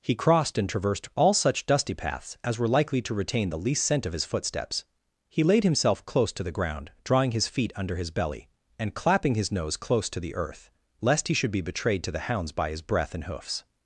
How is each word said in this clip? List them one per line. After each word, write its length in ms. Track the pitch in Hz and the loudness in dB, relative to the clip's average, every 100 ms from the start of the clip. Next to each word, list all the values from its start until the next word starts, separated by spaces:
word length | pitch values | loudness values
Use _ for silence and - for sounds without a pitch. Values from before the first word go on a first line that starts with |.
He 120 | - | -2
crossed 420 | 120 - 165 - - | 0 4 4 4 -2
and 100 | 98 | -2
traversed 420 | 101 101 98 - | 0 0 -2 -4
all 200 | - 165 | 4 4
such 320 | 208 139 - - | 6 2 0 2
dusty 260 | 139 - | 0 2
paths 420 | 87 76 67 - - | -4 -4 -6 -12 -8
as 140 | 120 117 | -4 0
were 100 | 117 | 2
likely 360 | 131 151 131 | 2 2 -2
to 100 | - | -2
retain 380 | 104 92 117 98 | -4 0 0 0
the 80 | 80 | -2
least 260 | 104 147 | -2 0
scent 220 | - 147 95 | 0 0 0
of 60 | |
his 120 | 82 | -4
footsteps; 580 | - 104 - - - - - _ _ _ _ | -2 -2 -2 -6 -6 -8 -8 _ _ _ _
he 140 | - | 2
laid 200 | 156 214 | 4 6
himself 400 | 202 147 117 98 - | 4 4 2 2 0
close 240 | 139 110 | 2 2
to 120 | - | 0
the 80 | 87 | -6
ground, 400 | 101 85 76 71 _ | -2 -2 -4 -10 _
drawing 300 | - 131 131 | 2 2 4
his 140 | 113 - | 0 -2
feet 240 | - 110 | -2 -2
under 200 | - 92 | -2 -4
his 160 | 90 85 | -4 -2
belly, 380 | - 80 60 - _ _ - | -2 -2 -4 -12 _ _ -6
and 160 | 104 | -6
clapping 400 | - 165 190 147 | 0 2 2 2
his 160 | 110 98 | 0 0
nose 260 | 98 78 - | -2 -2 -6
close 320 | - 120 - | 0 0 0
to 100 | 92 | -6
the 140 | 85 | -6
earth, 380 | 95 76 - - _ _ _ | -4 -6 -8 -20 _ _ _
lest 260 | 117 151 - | 0 2 0
he 80 | |
should 160 | 160 123 | -2 0
be 100 | 98 | -2
betrayed 420 | 85 - 120 98 | -4 -2 0 0
to 80 | 87 | -2
the 140 | 80 | -6
hounds 260 | - 104 80 | -4 -4 -4
by 200 | - 78 | -4 -4
his 100 | 78 | -4
breath 320 | - 95 78 | -2 -2 0
and 120 | 85 | -6
hoofs. 380 | 80 80 - - _ _ | -8 -10 -8 -10 _ _